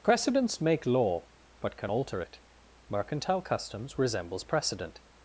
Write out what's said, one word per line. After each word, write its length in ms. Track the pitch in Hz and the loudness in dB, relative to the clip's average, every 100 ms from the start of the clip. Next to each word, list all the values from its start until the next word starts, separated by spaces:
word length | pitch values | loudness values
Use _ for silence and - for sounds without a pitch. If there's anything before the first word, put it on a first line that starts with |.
Precedents 560 | - 233 - 262 240 - | 4 4 4 2 0 2
make 280 | 160 160 127 | 2 2 4
law, 380 | 127 107 85 - - - - | 4 4 0 -6 -20 -20 -8
but 180 | 101 - | -8 -6
can 140 | 104 | -2
alter 320 | 110 143 98 | -2 -2 -4
it. 220 | 85 - - - - - - | -6 -12 -20 -20 -20 -20 -6
Mercantile 500 | 101 - 151 - 185 | -4 -2 -4 0 -2
customs 580 | - 113 - 104 127 - | 0 -4 -4 -10 -8 0
resembles 460 | 131 104 85 92 | 0 0 -4 -8
precedent. 560 | - 156 - 95 82 - - - | -2 -2 -2 -4 -8 -10 -20 -20